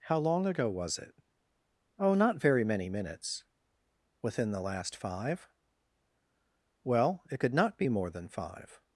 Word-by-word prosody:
"'How 160 Hz, -, +1 dB
long 165 Hz, +4 st, +2 dB
ago 165 Hz, -12 st, +1 dB
was 90 Hz, -5 st, -2 dB
it?' -, -, -16 dB, 0.8 s
"'Oh, 195 Hz, 0 st, +5 dB
not 215 Hz, +4 st, +5 dB
very 135 Hz, -5 st, +5 dB
many 105 Hz, -4 st, -1 dB
minutes.' 95 Hz, -4 st, -5 dB, 0.8 s
"'Within 115 Hz, -4 st, -1 dB
the 100 Hz, -, -3 dB
last 95 Hz, -1 st, -4 dB
five?' 120 Hz, -, -5 dB, 1.4 s
"'Well, 125 Hz, +9 st, +3 dB
it 135 Hz, -, -5 dB
could 130 Hz, -2 st, +2 dB
not 200 Hz, +8 st, +4 dB
be -, -, +2 dB
more 100 Hz, -8 st, 0 dB
than 85 Hz, +1 st, -11 dB
five. -, -, -11 dB
120 Hz, 145 wpm, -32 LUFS, -, 1.4 s, Oh